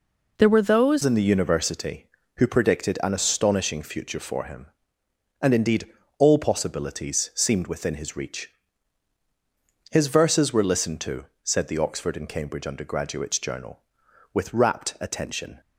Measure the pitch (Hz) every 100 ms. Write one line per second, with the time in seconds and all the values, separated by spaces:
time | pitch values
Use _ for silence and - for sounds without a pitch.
0 | _ _ _ - 214 220 202 220 269 302
1 | 139 113 101 98 87 82 - - 80 80
2 | _ _ _ - 123 127 110 90 - 92
3 | 98 95 - - 104 101 - 76 - -
4 | - - - 65 - 64 64 _ _ _
5 | _ _ _ _ 143 120 113 110 - _
6 | _ _ 147 151 135 104 87 78 71 -
7 | 71 69 - - - 101 82 80 87 76
8 | 80 - 67 - - _ _ _ _ _
9 | _ _ _ _ _ _ _ _ _ 156
10 | 143 151 160 - 139 113 98 87 - 78
11 | - 65 - _ - - 78 78 78 -
12 | 87 78 76 82 73 76 78 69 71 76
13 | 73 71 - - - 64 60 - _ _
14 | _ _ _ 101 - 113 117 - - -
15 | 92 - 69 - - - _